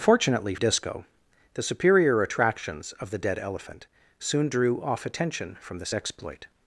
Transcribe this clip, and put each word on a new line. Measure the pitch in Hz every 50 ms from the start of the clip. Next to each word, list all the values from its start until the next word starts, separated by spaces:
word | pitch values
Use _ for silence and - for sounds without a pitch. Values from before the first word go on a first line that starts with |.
Fortunately | - - 226 233 - - 123 113 101 101 92
Disco, | - 117 113 - - - 85 73 87 - _ _ _ _ _ _ _ _ _
the | _ -
superior | 117 - - - - 180 196 190 170 143 123 110
attractions | 110 - - - 120 113 110 - - - 80 73 - - - -
of | - 98
the | 107 98
dead | - 101 92 -
elephant | 101 98 95 87 - - 82 85 - _ _ _ _ _ _ _
soon | - - - 147 151 147
drew | 127 123 123 120 123 123
off | - 147 120 - -
attention | - - - 165 165 156 - 98 87 95 -
from | - - 95 87
this | 90 -
exploit. | 113 104 - - - - - 78 73 - - _ _ _ _